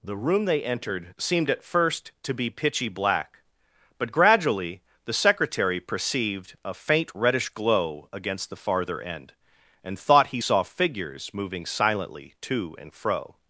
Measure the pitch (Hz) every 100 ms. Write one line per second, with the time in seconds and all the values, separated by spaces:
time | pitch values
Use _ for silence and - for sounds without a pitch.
0 | 95 101 127 202 202 151 120 123 - 95
1 | 87 - - 175 151 127 - 175 170 -
2 | - _ - 127 117 - 151 - 117 92
3 | 98 87 76 - _ _ _ _ _ _
4 | 120 147 190 220 160 101 87 92 _ _
5 | - - 202 202 156 - 95 90 - 98
6 | - 135 110 98 92 - 101 92 - 156
7 | 165 95 120 127 - - 110 104 82 76
8 | - 101 98 95 - 92 - 92 87 80
9 | 87 80 67 _ _ _ _ _ 87 98
10 | - 143 135 123 - 107 107 - 180 113
11 | 80 69 - 98 98 92 82 - 110 104
12 | 90 73 71 _ - 127 87 - 76 -
13 | 110 90 - _